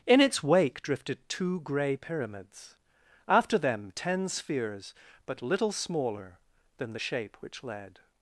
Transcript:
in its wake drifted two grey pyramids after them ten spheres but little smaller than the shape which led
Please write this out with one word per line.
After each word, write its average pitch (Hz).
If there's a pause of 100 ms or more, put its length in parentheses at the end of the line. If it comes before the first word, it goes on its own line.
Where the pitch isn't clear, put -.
in 262
its 277
wake 156
drifted - (100)
two 180
grey 139
pyramids 113 (520)
after 220
them 110
ten 185
spheres 110 (320)
but 131
little 196
smaller 107 (400)
than 113
the 107
shape 113
which -
led 104 (220)